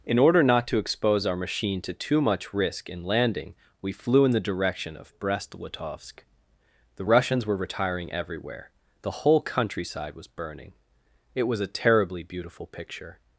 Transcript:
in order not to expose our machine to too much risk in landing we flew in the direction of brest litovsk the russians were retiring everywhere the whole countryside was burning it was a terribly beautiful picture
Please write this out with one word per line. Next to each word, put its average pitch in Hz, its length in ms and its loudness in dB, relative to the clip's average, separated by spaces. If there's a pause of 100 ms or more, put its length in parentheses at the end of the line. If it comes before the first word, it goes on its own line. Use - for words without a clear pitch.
in 117 120 2
order 165 240 8
not 123 260 4
to 120 100 0
expose 104 480 0
our 92 100 0
machine 92 460 -4
to 90 120 -8
too - 280 0
much 107 320 0
risk 98 360 -2
in 87 140 -10
landing 104 520 0 (260)
we 98 100 -4
flew 135 360 4
in 131 60 4
the 117 80 2
direction 92 560 -4
of - 240 -20
brest 98 320 -4
litovsk 82 680 -12 (760)
the 92 100 -8
russians 120 420 4
were 104 100 0
retiring 90 560 -4
everywhere - 600 -8 (300)
the 101 100 -4
whole 151 300 4
countryside 82 760 -4
was 73 120 -16
burning 78 460 -12 (600)
it 127 100 0
was 117 160 -2
a 98 80 -2
terribly 95 560 2
beautiful 85 440 -12
picture - 520 -14 (200)